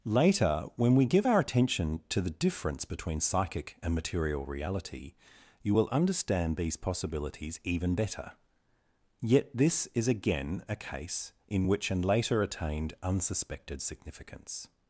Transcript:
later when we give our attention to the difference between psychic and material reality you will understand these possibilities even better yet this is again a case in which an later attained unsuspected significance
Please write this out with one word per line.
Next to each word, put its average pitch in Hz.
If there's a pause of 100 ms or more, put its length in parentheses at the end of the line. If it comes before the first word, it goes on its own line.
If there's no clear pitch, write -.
later 110 (120)
when 120
we 135
give 185
our 226
attention 92
to -
the 90
difference 87
between 80
psychic -
and 85
material 76
reality 71 (460)
you 104
will 107
understand 104
these 82
possibilities 76
even 90
better 92 (880)
yet 120
this 143
is 117
again 92
a 107
case - (140)
in 95
which 101
an 92
later 107
attained 78
unsuspected 82
significance - (220)